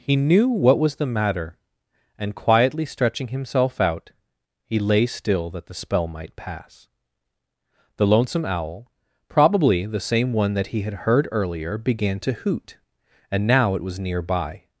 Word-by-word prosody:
He 140 - +2
knew 170 - +4
what 170 - +4
was 155 -2 +1
the 150 - -2
matter 100 - -3 0.6
and, 105 0 -5
quietly 125 +9 +3
stretching 125 -2 -2
himself 130 0 -1
out, 80 0 -1 0.6
he 110 - -1
lay 105 +2 +3
still 95 -8 -3
that 90 -1 -11
the - - -15
spell 85 - -2
might 80 -1 -13
pass. - - -13 1.1
The 105 - +3
lonesome 125 - +3
owl, 90 - -6 0.4
probably 150 - +4
the 105 0 -4
same 120 +5 0
one 100 -2 0
that 100 -1 -1
he 110 - -4
had 100 0 -7
heard 125 +6 +3
earlier, 90 -3 -3
began 110 -4 -2
to 130 - -2
hoot, 110 - -5 0.5
and 100 +1 -1
now 120 -4 +4
it 90 - -5
was 95 0 -7
near 90 -2 -4
by. 90 +1 -4
110 Hz, 160 wpm, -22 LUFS, 95-130 Hz, 1.1 s, knew